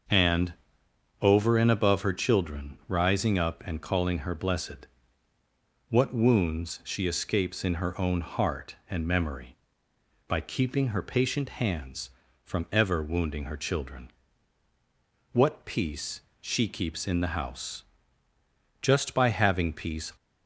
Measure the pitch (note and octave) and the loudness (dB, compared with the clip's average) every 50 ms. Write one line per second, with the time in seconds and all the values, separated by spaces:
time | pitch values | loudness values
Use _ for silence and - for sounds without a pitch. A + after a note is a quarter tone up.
0 | _ - G#2+ G2 F2+ F2 E2+ E2+ F2+ F2 - _ _ _ _ _ _ _ _ _ | _ 2 2 4 4 4 4 2 0 -2 -4 _ _ _ _ _ _ _ _ _
1 | _ _ _ _ - G2+ G2+ G#2 G#2 A2+ A#2 A2+ A#2 A#2 A#2 G2+ G#2+ G2+ G2+ F#2+ | _ _ _ _ 4 6 6 6 6 4 4 6 6 4 4 4 4 2 2 2
2 | - G2+ F#2 - - - A#2 G2 E2+ D#2 D2 D2 C#2+ C#2+ C#2+ - _ - F#2 F2 | 0 -2 -2 0 2 2 2 2 2 -2 -6 -8 -8 -10 -14 -16 _ -2 0 2
3 | F2 F#2 G2 F#2+ G#2 A2 G2+ F2+ E2+ E2 E2 - - - E2+ D#2+ - - G2+ F2+ | 4 4 2 2 2 2 2 2 2 0 -2 -4 -8 -8 -8 -8 -4 0 0 2
4 | F2+ F2+ F2+ E2 C#2+ F2 F2 D#2+ - F#2 F2+ E2+ - - - C#2 - _ _ _ | 2 2 0 -2 -4 -6 -6 -4 -2 -2 -2 -2 -4 -8 -12 -16 -18 _ _ _
5 | _ _ _ _ _ _ _ _ _ _ _ _ _ _ _ _ _ _ A2+ A#2+ | _ _ _ _ _ _ _ _ _ _ _ _ _ _ _ _ _ _ 2 2
6 | C#3 - C3+ A#2 A2 B2+ A#2+ G#2 F2 D#2+ D#2+ D#2+ F2 E2+ - - - - - - | 2 2 0 4 4 6 6 6 4 2 0 -4 -6 -8 -10 -14 -12 -10 -6 -2
7 | F#2 F2 E2 - - - - G#2 F#2 F2+ - - - F#2 F2 E2 F2 F2+ F2 - | -2 -2 -2 -4 -4 0 0 0 0 0 -4 -4 -2 -2 0 0 -2 -4 -2 -2
8 | F#2 F2+ F2+ F2 D#2+ - - - A2 E2+ C#2+ - - - - _ _ _ G2 E2+ | 0 0 0 0 -2 -4 -2 -2 0 0 -2 -6 -12 -16 -20 _ _ _ -6 -4
9 | D#2+ E2+ F2+ F2+ E2+ D2+ C#2 C2 C2+ - - _ _ _ _ _ _ _ _ _ | -2 0 0 0 0 -2 -4 -8 -12 -16 -20 _ _ _ _ _ _ _ _ _
10 | _ _ _ _ _ _ F#2 D#2+ - - - - B2+ B2+ - C#3 C#3 B2 G2+ G2 | _ _ _ _ _ _ -2 -2 -2 -4 -2 -2 -2 0 0 -2 -2 0 -2 -4
11 | - - - B2 B2+ B2+ - C#3+ C#3 - - - B2+ G#2 F2 D#2 C2+ C2 C2 - | -6 -2 0 0 0 0 -2 -4 -6 -6 -4 -2 -2 -2 -2 -2 -6 -10 -12 -14
12 | - - _ _ _ _ _ _ _ - - F2 E2 - - A2 A2 F#2+ F2+ D#2+ | -14 -16 _ _ _ _ _ _ _ -4 -4 -4 -4 0 2 2 4 4 2 -2
13 | D#2 D2+ E2 F2 E2+ D#2 D2 D2+ D2 C2+ C#2 C2 - - F#2 D#2 C2+ - B1+ B1 | -2 -2 -2 -2 0 -2 -4 -6 -6 -6 -8 -8 -4 -4 -4 -4 -4 -6 -10 -14
14 | B1 - _ _ _ _ _ _ _ _ _ _ _ _ _ _ _ _ _ _ | -14 -16 _ _ _ _ _ _ _ _ _ _ _ _ _ _ _ _ _ _
15 | _ _ _ _ _ _ - A#2+ C3 D3+ - - _ - - B2 F2+ D2+ D2+ - | _ _ _ _ _ _ 4 4 4 4 2 -6 _ -6 -4 -2 -2 -2 -4 -8
16 | - - - - _ _ _ _ - - - - A#2 F#2+ - - F#2 E2 E2 - | -10 -10 -12 -14 _ _ _ _ -10 -6 -2 -2 -2 -2 -2 -4 -6 -6 -4 -6
17 | - G2+ F2+ F2 F2 E2 D#2+ E2+ C#2 B1 C2+ - - - - - _ _ _ _ | -4 -2 0 0 0 -2 -2 -4 -6 -6 -8 -12 -12 -12 -12 -14 _ _ _ _
18 | _ _ _ _ _ _ _ _ _ _ _ _ _ _ _ _ - - C3+ C#3+ | _ _ _ _ _ _ _ _ _ _ _ _ _ _ _ _ 2 2 2 2
19 | - - - C3 B2+ A#2+ G#2 - A2 G2+ F#2 F2+ E2+ E2+ D#2 - - E2 D#2 D#2+ | 2 -2 0 2 2 2 4 4 2 2 4 2 -2 -2 -2 -4 -6 -6 -6 -6
20 | - - - _ _ _ _ _ _ | -8 -12 -14 _ _ _ _ _ _